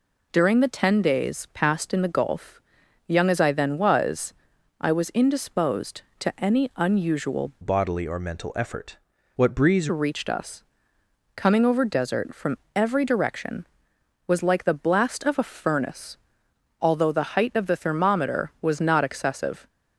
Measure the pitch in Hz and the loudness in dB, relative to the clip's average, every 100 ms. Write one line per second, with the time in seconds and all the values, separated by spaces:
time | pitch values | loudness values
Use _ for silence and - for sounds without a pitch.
0 | _ _ _ 170 180 233 262 - 190 208 | _ _ _ 2 4 4 2 2 2 4
1 | 170 131 123 151 - - 151 160 - 185 | 2 0 -2 -6 -12 0 0 0 -2 -2
2 | 180 151 - - - - _ _ _ _ | 0 0 -2 -4 -8 -20 _ _ _ _
3 | - 170 185 170 156 143 143 147 202 147 | 0 2 4 4 2 4 0 2 2 4
4 | 65 80 - _ _ _ _ _ 165 165 | 2 -4 -10 _ _ _ _ _ 0 0
5 | 170 226 262 277 - - 156 98 - - | 0 2 2 0 -4 -2 0 -2 -6 -14
6 | _ _ - - 196 247 269 - 175 208 | _ _ -6 -2 0 2 0 -2 0 2
7 | 165 151 - 135 139 _ - 98 95 87 | 0 -2 -2 -4 -6 _ -2 0 0 -2
8 | 82 87 87 85 - - 117 - - - | -4 -4 -6 -8 -6 -6 -6 -8 -12 -20
9 | _ _ _ - 127 131 147 190 151 156 | _ _ _ 0 0 4 2 4 0 -2
10 | 147 151 - 57 - - _ _ _ _ | -4 -4 -4 -6 -6 -20 _ _ _ _
11 | _ _ _ - 190 214 240 247 240 131 | _ _ _ -2 2 4 2 2 0 -2
12 | 127 117 - - 156 131 _ 196 226 269 | -2 -4 -6 -6 -6 -6 _ -2 0 0
13 | 262 233 143 - - - - _ _ _ | 0 0 0 -4 -10 -10 -14 _ _ _
14 | _ _ - 175 175 180 - 151 160 185 | _ _ -2 0 2 2 0 0 2 2
15 | 247 - 294 285 - - 160 147 123 - | 2 0 -2 -2 -4 -4 -2 0 -2 -8
16 | - - _ _ _ _ _ _ 165 156 | -18 -20 _ _ _ _ _ _ 0 2
17 | 160 156 147 - 240 226 185 170 165 156 | 2 0 -2 -2 0 -2 -2 -2 -2 0
18 | 190 196 139 - - _ 160 151 160 156 | 2 2 -2 -4 -6 _ -2 0 2 2
19 | 139 - 139 - - - - _ _ | 0 -2 -4 -4 -6 -8 -16 _ _